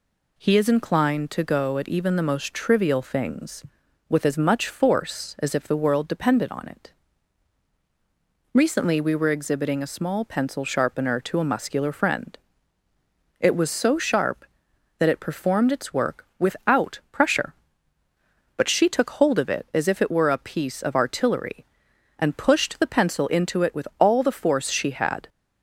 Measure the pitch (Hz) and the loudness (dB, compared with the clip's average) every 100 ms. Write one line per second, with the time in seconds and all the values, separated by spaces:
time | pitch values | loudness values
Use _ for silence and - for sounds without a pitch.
0 | _ _ _ _ - 202 214 233 - 165 | _ _ _ _ 2 2 4 0 2 2
1 | 147 151 151 - 160 143 135 135 - 180 | 2 0 -4 -6 -2 0 0 -4 -4 -2
2 | 185 180 156 139 - - - 226 175 131 | 0 0 0 -2 -6 -8 0 2 2 0
3 | - 135 98 - - - - _ _ _ | -2 -4 -4 -8 -12 -16 -18 _ _ _
4 | _ 160 147 147 156 226 - - 269 143 | _ 0 0 2 2 2 -2 0 2 2
5 | - - - - 143 147 - 151 151 143 | -2 -12 -14 -6 -4 -4 -2 0 2 0
6 | 151 165 240 254 151 - - - - _ | -2 -2 2 2 0 -8 -14 -18 -20 _
7 | _ _ _ _ _ _ _ _ _ _ | _ _ _ _ _ _ _ _ _ _
8 | _ _ _ _ _ 247 320 - 170 156 | _ _ _ _ _ 2 2 2 0 0
9 | 156 156 156 151 147 143 143 139 139 - | 0 0 0 0 -2 -2 0 -2 -6 -6
10 | 175 202 226 - 135 - 135 - 127 - | -4 -4 -4 -4 -4 -4 -4 0 0 0
11 | 131 120 - 170 156 110 - 139 143 - | -2 -2 -2 -2 -2 -4 -4 -4 -4 -2
12 | 190 147 - - _ _ _ _ _ _ | -2 -2 -8 -20 _ _ _ _ _ _
13 | _ _ _ _ 180 170 165 - 226 311 | _ _ _ _ 0 2 -2 0 0 0
14 | - 214 135 - - _ _ _ _ _ | 0 0 0 -4 -14 _ _ _ _ _
15 | 165 - - - 185 196 247 277 - 135 | 0 2 -6 -4 0 2 2 0 -4 -4
16 | 123 - _ _ 185 - - 254 - - | -4 -6 _ _ -2 0 2 2 0 -8
17 | _ - 302 - - _ _ _ _ _ | _ 0 0 2 -4 _ _ _ _ _
18 | _ _ _ _ _ - - - 339 - | _ _ _ _ _ -4 -2 2 2 2
19 | 240 - 294 202 127 - - - 156 196 | -2 2 4 4 0 -4 -2 0 0 0
20 | 196 165 156 135 - 170 135 - - 135 | 0 2 2 0 -4 -4 -4 -4 -2 0
21 | 127 - 247 175 - - _ _ _ _ | 0 0 0 0 -6 -12 _ _ _ _
22 | _ - 156 - - 285 - - - - | _ -2 -2 2 2 2 2 -2 0 2
23 | 175 - 143 170 175 180 175 - - _ | 0 0 0 0 0 0 -2 -2 -10 _
24 | 196 240 269 - 170 135 - - 143 135 | 4 4 0 0 0 2 0 -2 -4 -2
25 | 104 - - _ _ _ | -2 -4 -12 _ _ _